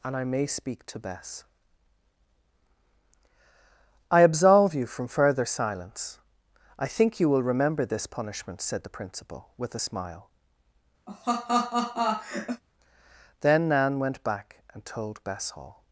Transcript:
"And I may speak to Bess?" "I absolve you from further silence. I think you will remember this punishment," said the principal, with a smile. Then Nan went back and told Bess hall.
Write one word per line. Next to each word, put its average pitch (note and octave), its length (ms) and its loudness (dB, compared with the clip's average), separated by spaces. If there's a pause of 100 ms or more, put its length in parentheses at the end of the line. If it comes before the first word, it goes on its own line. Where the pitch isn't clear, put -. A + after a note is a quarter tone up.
"And C3 120 -6
I C3 80 -2
may C3 240 0
speak - 400 -8
to - 120 -12
Bess?" - 440 -12 (2750)
"I E3+ 120 8
absolve F3+ 520 8
you C3+ 120 -2
from B2 220 -8
further C#3 380 2
silence. G#2 760 -6 (580)
I C3+ 100 -4
think A3+ 320 0
you E3 100 4
will C3+ 140 4
remember C3+ 420 0
this G#2+ 220 -6
punishment," G2+ 540 -10
said G2+ 220 -6
the G2+ 60 -14
principal, - 680 -14
with A#2+ 160 -8
a A#2 60 -8
smile. F2+ 520 -8 (3000)
Then D#3 260 4
Nan C#3 320 2
went C3+ 240 -4
back - 400 -6 (100)
and G2+ 100 -16
told G#2+ 400 -10
Bess G2 280 -8
hall. - 400 -20